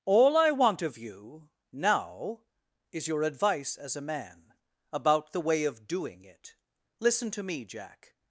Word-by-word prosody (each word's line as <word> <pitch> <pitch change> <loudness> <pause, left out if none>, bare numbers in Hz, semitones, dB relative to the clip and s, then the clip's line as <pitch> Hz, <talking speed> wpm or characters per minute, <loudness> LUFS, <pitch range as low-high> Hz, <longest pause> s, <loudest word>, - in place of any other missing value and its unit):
All 245 +10 +7
I 320 -1 +7
want 250 -10 +3
of 155 -8 -4
you 115 +8 -15 0.2
now, 210 - -1 0.5
is 165 -1 -5
your 155 -1 -1
advice 155 -1 0
as 140 0 -6
a 145 - -8
man, 125 - -9 0.4
about 155 0 +2
the 180 - -3
way 160 -2 +1
of 115 -8 -4
doing 95 - -6
it. 95 -3 -20 0.4
Listen 235 0 +2
to 205 0 -5
me, 170 -9 -6
Jack. 95 - -15
155 Hz, 160 wpm, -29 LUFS, 140-205 Hz, 0.5 s, All